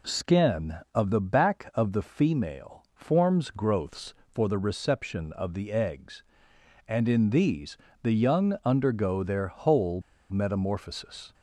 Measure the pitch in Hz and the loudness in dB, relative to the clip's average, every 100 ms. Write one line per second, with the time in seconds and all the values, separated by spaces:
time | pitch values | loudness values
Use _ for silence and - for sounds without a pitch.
0 | - - - 175 160 82 80 80 - 117 | -8 -8 2 4 4 2 -6 -10 -4 -2
1 | 101 110 95 131 185 - - - 110 104 | 0 0 2 2 2 0 -6 -2 0 -2
2 | - - 151 156 87 67 - - _ _ | -6 0 2 2 -2 -8 -16 -20 _ _
3 | - 160 180 185 147 - 107 101 73 - | 0 2 4 2 -2 -4 0 0 -2 -12
4 | - - _ - 107 101 101 - - 135 | -16 -18 _ -2 0 2 -2 -2 -2 -2
5 | - 98 78 - 92 90 104 110 101 69 | -4 -8 -8 -6 -6 -6 -4 -2 -2 -4
6 | 65 - _ _ _ _ _ - - 113 | -16 -20 _ _ _ _ _ -20 -6 -2
7 | 117 120 107 131 190 76 73 - - _ | 2 4 4 4 2 -2 -8 -18 -20 _
8 | 120 110 123 165 202 202 123 135 135 110 | 0 2 2 2 0 0 0 2 2 2
9 | 98 95 92 98 95 - 160 147 90 90 | 0 0 0 -2 -4 -4 2 2 2 -4
10 | - _ _ 98 101 98 95 101 - - | -8 _ _ -2 0 0 -2 -4 -6 -14
11 | - - - _ | -14 -18 -20 _